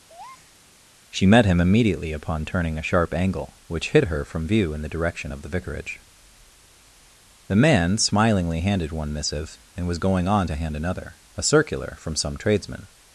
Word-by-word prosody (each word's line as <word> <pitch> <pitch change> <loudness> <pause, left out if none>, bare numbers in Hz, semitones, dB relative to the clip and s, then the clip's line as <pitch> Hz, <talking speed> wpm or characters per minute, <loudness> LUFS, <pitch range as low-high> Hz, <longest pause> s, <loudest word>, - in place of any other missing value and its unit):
She 95 - +1
met 115 +4 +9
him 90 -3 +3
immediately 90 -4 +3
upon 75 +1 -6
turning 80 -1 -3
a 80 - -7
sharp 85 -1 +1
angle, 90 0 -3
which - - -4
hid - - +6
her 70 -1 -4
from 80 -1 -7
view 105 -6 +1
in 75 0 -8
the 75 - -8
direction 85 -2 -5
of 70 -1 -12
the - - -14
vicarage. - - -8 1.5
The - - 0
man 90 +5 +5
smilingly 105 -6 +3
handed 90 -4 -1
one 80 -2 -6
missive, 75 +1 -5 0.2
and 90 - -6
was 85 -1 -3
going 95 +1 0
on 100 -4 +2
to 80 -1 -5
hand 80 -1 -6
another, 90 +5 -7 0.2
a - - -7
circular - - +2
from 80 - -8
some 75 -1 -2
tradesman. 105 +6 -2
85 Hz, 175 wpm, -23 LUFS, 80-95 Hz, 1.5 s, met